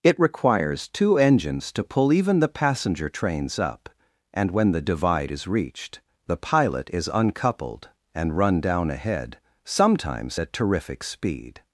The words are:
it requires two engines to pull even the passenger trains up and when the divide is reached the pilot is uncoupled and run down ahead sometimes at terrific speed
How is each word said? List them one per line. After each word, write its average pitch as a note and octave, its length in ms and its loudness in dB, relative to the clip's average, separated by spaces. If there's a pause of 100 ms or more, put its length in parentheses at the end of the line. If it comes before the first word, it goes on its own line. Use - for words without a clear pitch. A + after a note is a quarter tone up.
it E3+ 160 4
requires G#2 680 2
two G3+ 320 2
engines D#2 540 2
to - 100 -4
pull C#3 280 2
even F#3 280 2
the D#3 80 4
passenger A2+ 600 -2
trains D#2+ 520 -4
up D#2 280 -4 (460)
and G2 160 0
when G#2 220 4
the E2 100 0
divide D#2+ 500 0
is - 160 -8
reached F2+ 540 -6 (260)
the E2+ 120 -2
pilot G#2 560 0
is E2+ 180 -4
uncoupled G#2+ 800 -2 (240)
and D#2+ 240 -2
run F#2+ 240 2
down F2 280 0
ahead C#2 500 -6 (240)
sometimes D#2 760 0
at - 160 -6
terrific F#2+ 500 -2
speed A#1+ 580 -8 (120)